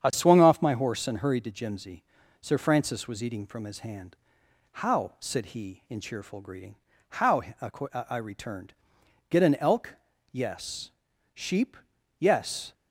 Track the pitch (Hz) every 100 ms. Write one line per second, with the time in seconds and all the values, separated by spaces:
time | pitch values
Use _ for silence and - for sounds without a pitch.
0 | 135 - 175 180 165 151 156 120 131 110
1 | - 110 143 127 113 101 113 98 98 87
2 | _ _ _ _ - 143 - 151 - 110
3 | - 107 120 113 101 117 104 101 113 101
4 | 90 _ _ _ _ _ _ - 220 214
5 | 95 _ - 127 95 120 98 92 _ 110
6 | - 113 98 101 98 92 95 104 _ _
7 | _ - 254 147 92 - 117 - 139 123
8 | 120 120 110 98 117 95 90 _ _ _
9 | _ _ _ 170 175 143 147 233 - -
10 | _ _ _ 127 117 - - - - _
11 | _ _ _ - - 185 262 - _ _
12 | _ _ 180 139 - - - _ _